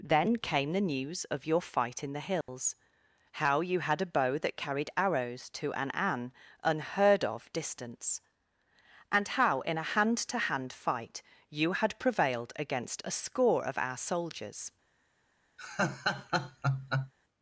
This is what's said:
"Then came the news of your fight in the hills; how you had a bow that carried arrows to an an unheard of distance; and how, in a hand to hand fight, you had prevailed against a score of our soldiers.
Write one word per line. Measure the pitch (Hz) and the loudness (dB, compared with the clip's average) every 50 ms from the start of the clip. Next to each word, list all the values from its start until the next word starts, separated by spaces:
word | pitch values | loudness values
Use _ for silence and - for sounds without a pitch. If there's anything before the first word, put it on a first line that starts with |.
| - | 2
"Then | - 160 151 170 208 240 | 4 4 4 4 4 0
came | 226 - - 165 143 139 147 | 0 -2 0 0 0 2 2
the | 170 196 | 0 0
news | 208 175 139 131 135 143 180 - - | 2 2 0 -2 -4 -6 -6 -8 -6
of | - - 139 - | -4 -6 -4 0
your | 151 160 175 | 0 0 0
fight | - - - 135 120 120 123 - - | 0 0 -2 0 0 0 -4 -8 -8
in | 139 139 | -6 -6
the | 147 151 | -8 -4
hills; | - 190 170 - - 127 127 - - - _ _ _ _ _ _ _ _ _ _ _ - | -2 -2 -2 -2 -6 -10 -4 -4 -4 -4 _ _ _ _ _ _ _ _ _ _ _ -4
how | - 151 143 139 147 | 0 2 4 4 2
you | 175 180 185 175 | 2 2 0 0
had | 147 156 190 185 | 2 0 0 0
a | 190 | 0
bow | 175 - 151 131 127 135 160 | 0 2 2 4 4 2 0
that | - - - | -2 -2 -4
carried | - - 156 139 139 151 - - | -4 -6 -4 -2 -2 -2 -2 0
arrows | - 190 196 170 131 123 120 120 127 - - | 0 2 2 2 2 0 -2 -6 -10 -12 -14
to | - - - 143 - | -8 -4 -4 -4 -2
an | - 135 135 - | -2 -4 -2 -2
an | - 185 196 147 123 120 127 _ - - - - _ - | -2 0 0 0 -2 -4 -8 _ -16 -20 -20 -20 _ 0
unheard | 160 156 156 143 - - - 202 202 202 196 - | 2 2 2 -2 -6 2 6 8 8 8 6 4
of | 107 113 117 - - - | -2 -2 -6 -10 -8 -8
distance; | 165 151 - - - 127 120 117 _ - - - - _ _ _ _ _ _ _ _ _ _ _ _ _ - - - - _ | -6 -6 -6 -8 -8 -10 -10 -10 _ -6 -6 -6 -6 _ _ _ _ _ _ _ _ _ _ _ _ _ -20 -20 -20 -6 _
and | - 202 202 | 0 0 2
how, | - - 269 254 202 143 131 | 2 2 4 4 4 4 2
in | - - 160 | 0 0 -2
a | 160 156 - - | -2 -2 0 2
hand | 214 208 220 233 226 - - - | 4 4 4 4 0 0 -4 -2
to | 220 | -2
hand | - 180 156 135 131 127 - | 0 0 -2 -2 -2 -6 -10
fight, | - - 170 139 117 117 - - - _ _ - _ _ _ | -4 -2 -2 -2 -2 -4 -10 -14 -18 _ _ -20 _ _ _
you | 151 147 156 170 190 | -2 0 0 0 2
had | - 220 208 - _ | 0 0 0 0 _
prevailed | - 262 220 - 160 135 123 117 120 - - | -2 0 4 4 2 2 2 -2 -6 -8 -6
against | - 156 - 139 127 113 - - - - | -8 -4 -2 -2 -4 -2 -4 -8 -8 -6
a | - | -6
score | - - - - _ - 254 233 175 131 127 | -6 -6 -8 -6 _ 4 4 6 6 4 2
of | 131 131 | -2 -2
our | - - 127 127 | -2 -2 -2 -4
soldiers. | - - - 185 175 170 165 143 - 110 104 107 - - - _ _ _ _ _ _ _ _ _ _ _ _ _ _ _ _ _ - - - - - 196 151 135 - - 202 - - - - - 180 - - - _ - 139 135 - - - 131 135 - - _ _ _ _ _ _ | -8 -4 -2 -2 -2 -2 -4 -8 -10 -12 -12 -12 -12 -14 -14 _ _ _ _ _ _ _ _ _ _ _ _ _ _ _ _ _ -16 -16 -10 -2 -2 -2 -2 -2 -2 -4 -4 -4 -4 -6 -2 -2 -2 -2 -4 -14 _ 0 0 0 0 -2 -2 -2 -2 -2 -4 _ _ _ _ _ _